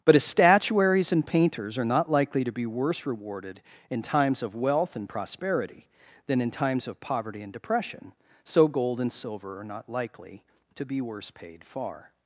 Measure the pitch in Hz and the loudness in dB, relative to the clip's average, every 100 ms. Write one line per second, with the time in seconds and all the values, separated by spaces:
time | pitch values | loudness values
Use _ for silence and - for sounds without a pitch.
0 | - 151 - - 175 202 - 214 190 190 | 8 6 6 6 8 8 6 2 4 4
1 | 175 170 - 165 165 - 104 110 117 131 | 4 2 4 4 2 0 -6 -4 0 0
2 | 160 147 143 139 120 113 117 113 139 175 | 2 2 2 0 -2 -4 -4 -2 -2 -2
3 | 139 117 104 101 95 95 _ - _ 123 | -4 -6 -8 -10 -10 -16 _ -20 _ -6
4 | 107 151 139 131 110 110 131 147 180 120 | 0 2 2 0 -4 -2 0 0 -2 -6
5 | 101 110 95 - 190 170 98 - _ _ | -8 -8 -8 -8 -4 -2 -4 -12 _ _
6 | - - - 127 120 - 135 131 120 98 | -20 -18 -2 0 0 -2 -2 -2 -4 -12
7 | - 127 110 104 101 110 - 226 - - | -6 -6 -6 -10 -12 -14 -4 -4 -4 -14
8 | 95 _ _ _ - 175 156 139 123 120 | -18 _ _ _ 0 4 4 2 -2 0
9 | 123 - 123 104 95 98 107 104 113 123 | -2 -4 -10 -10 -10 -12 -10 -12 -8 -6
10 | 117 - 87 95 _ _ _ - 135 135 | -6 -10 -18 -18 _ _ _ -12 -6 -4
11 | 120 104 - - 85 82 - 135 113 78 | -4 -8 -12 -16 -18 -18 -14 -10 -8 -10
12 | - _ | -18 _